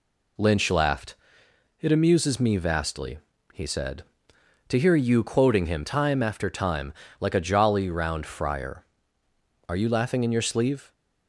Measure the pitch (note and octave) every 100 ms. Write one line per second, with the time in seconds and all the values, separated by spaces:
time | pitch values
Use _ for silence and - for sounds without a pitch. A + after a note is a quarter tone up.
0 | _ _ _ - G#2 G2+ - F2 D2+ C#2+
1 | - - _ _ _ _ _ _ D#3+ D#3
2 | E3 E3+ D3 A#2+ A#2+ G2+ E2 D#2 D2+ -
3 | C2 - _ _ _ - D2+ - C2+ C2+
4 | - _ _ _ _ _ _ B2+ F3+ E3
5 | B2 A#2+ A2 - C3 G#2+ E2+ D#2+ D2+ C#3
6 | D3 C3+ A2+ - G2 - F#2 D2+ C#2 -
7 | - - G2 G2 E2+ G2+ G#2+ G2+ F#2+ E2+
8 | D#2+ D#2+ D2+ - D2+ C#2+ C2 - _ _
9 | _ _ _ _ _ _ - F2+ A2+ A2+
10 | B2 B2+ A#2 A#2 A2 A#2 B2 C#3 - _
11 | _ _